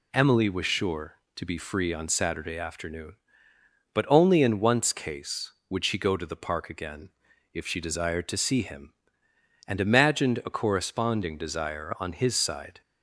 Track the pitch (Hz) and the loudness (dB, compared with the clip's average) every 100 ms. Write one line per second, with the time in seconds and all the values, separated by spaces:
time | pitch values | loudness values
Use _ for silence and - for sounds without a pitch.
0 | _ 131 139 117 107 90 82 - 101 78 | _ 4 6 6 4 0 -2 -2 -2 -2
1 | 76 _ _ - 90 85 - 101 87 80 | -8 _ _ -12 -6 -6 -4 -2 0 -2
2 | 80 - 87 80 78 82 85 - 85 78 | -2 0 0 -2 -8 -8 -8 -8 -12 -10
3 | 76 - _ _ _ _ _ _ _ - | -14 -18 _ _ _ _ _ _ _ -4
4 | - 147 185 175 127 104 110 120 - - | 6 6 8 6 6 4 4 4 0 -4
5 | - 73 69 - - _ _ 92 - 101 | -8 -10 -8 -10 -10 _ _ -4 -2 0
6 | 104 95 87 - - 85 - 82 80 76 | 0 0 -4 -10 -4 -4 -4 -12 -10 -12
7 | 95 _ _ _ _ 85 - 92 82 78 | -16 _ _ _ _ -10 -6 -6 -4 -2
8 | 85 85 87 98 - 131 95 71 71 _ | -2 -2 -4 -4 0 0 -2 -12 -16 _
9 | _ _ _ _ _ _ - 95 101 127 | _ _ _ _ _ _ -8 -2 4 6
10 | 147 151 131 113 - - 110 98 - - | 6 4 0 0 -4 -2 0 0 -2 -2
11 | 117 110 87 78 82 82 78 76 78 - | -2 0 -4 -6 -6 -4 -4 -6 -8 -6
12 | 87 76 127 - - 73 71 - _ _ | -6 -2 -2 0 -2 -6 -12 -20 _ _